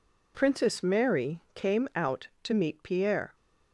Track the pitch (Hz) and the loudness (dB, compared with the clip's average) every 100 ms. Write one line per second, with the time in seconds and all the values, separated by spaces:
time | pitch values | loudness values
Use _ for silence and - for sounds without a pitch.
0 | _ _ _ - 277 269 240 - 180 202 | _ _ _ 0 2 2 0 0 0 2
1 | 254 165 127 170 _ - 196 208 262 170 | 2 2 0 -6 _ -4 0 0 -2 -2
2 | 147 131 - _ - 220 170 - - 180 | -2 -4 -10 _ -2 0 0 -4 -4 -2
3 | 202 185 - _ _ _ _ | 0 0 -4 _ _ _ _